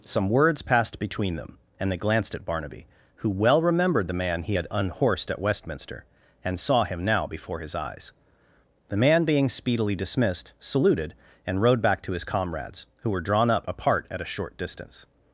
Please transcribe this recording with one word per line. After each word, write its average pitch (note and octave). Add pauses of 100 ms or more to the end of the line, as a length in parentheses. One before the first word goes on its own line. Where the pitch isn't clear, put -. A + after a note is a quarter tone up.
Some G2
words D3
passed A#2+
between G2+
them, - (200)
and G2
they F2+
glanced G#2+
at -
Barnaby; D#2+ (300)
who A2+
well G#2+
remembered E3+
the F2+
man F2+
he G2+
had F2
unhorsed G#2
at -
Westminster, E2 (380)
and F#2
saw B2
him F2
now G2+
before D#2+
his D#2
eyes. C#2+ (760)
The G2+
man D3+
being C#3+
speedily A2+
dismissed, F#2+
saluted, C3+ (320)
and G2
rode A#2+
back G2+
to F#2+
his F2+
comrades, E2+ (180)
who A2+
were F#2+
drawn G#2
up A2
apart -
at F2+
a E2+
short -
distance. - (280)